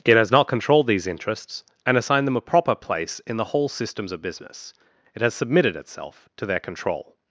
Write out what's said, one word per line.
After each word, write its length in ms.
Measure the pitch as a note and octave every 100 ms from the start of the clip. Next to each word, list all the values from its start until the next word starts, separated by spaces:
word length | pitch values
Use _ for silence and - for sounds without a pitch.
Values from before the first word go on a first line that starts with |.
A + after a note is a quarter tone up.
It 140 | - A2+
has 140 | G#2
not 160 | C3 -
controlled 400 | A#2+ - D3 B2
these 180 | G2+
interests 580 | F2+ E2 - A2 - - _ _
and 120 | - B2+
assigned 300 | - C#3 C#3
them 80 |
a 60 | B2
proper 340 | - F3 D3
place 460 | A2 - E2 E2 - -
in 100 | A2+
the 80 |
whole 240 | A2 D3 C#3+
systems 420 | - A2+ - G2
of 100 | F2+
business; 520 | F2 - - - - _ _ _ _
it 80 | -
has 120 | A#2
submitted 400 | - A#2+ D#3+ B2+
itself 520 | D#2+ - - D2 _ _ -
to 80 |
their 140 | G#2 F2+
control. 560 | - E2+ F#2+ D#2+ - _ _